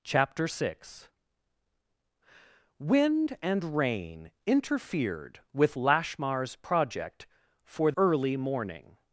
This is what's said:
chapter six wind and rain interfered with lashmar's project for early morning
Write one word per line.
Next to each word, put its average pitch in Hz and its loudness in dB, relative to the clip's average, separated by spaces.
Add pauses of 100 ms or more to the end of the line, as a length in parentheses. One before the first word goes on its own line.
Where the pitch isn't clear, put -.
chapter 147 0
six - -8 (1700)
wind 294 2
and 170 -2
rain 87 -2 (140)
interfered 131 -2 (120)
with 143 2
lashmar's 135 0
project 120 -4 (380)
for 156 0
early 143 2
morning 110 -6 (140)